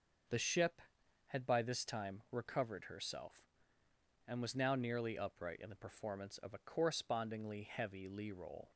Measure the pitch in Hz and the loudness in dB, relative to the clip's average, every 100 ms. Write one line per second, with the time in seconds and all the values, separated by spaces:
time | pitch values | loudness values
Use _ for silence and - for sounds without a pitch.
0 | _ _ _ 117 - 180 170 - - _ | _ _ _ 0 2 4 4 2 -20 _
1 | _ _ _ 135 127 120 117 123 - 113 | _ _ _ -4 4 4 4 0 0 -2
2 | 98 95 - 123 - 147 117 92 - 82 | -2 -4 -4 -4 0 0 0 -2 -6 -8
3 | - 67 - - _ _ _ _ _ _ | -4 -4 -8 -14 _ _ _ _ _ _
4 | _ _ - 123 120 127 131 135 120 120 | _ _ -6 -2 0 4 4 6 4 2
5 | 117 107 98 - 87 - 107 107 101 - | 2 0 -2 -2 -6 -4 -8 -8 -10 -6
6 | 110 98 98 - 98 101 - - 165 - | -4 -2 -4 -6 -8 -10 -4 2 4 2
7 | - 117 110 110 107 104 107 - 110 95 | 0 0 0 -2 -2 -4 -4 -2 -2 -2
8 | 95 101 107 92 80 80 - | -6 -4 -4 -4 -8 -8 -10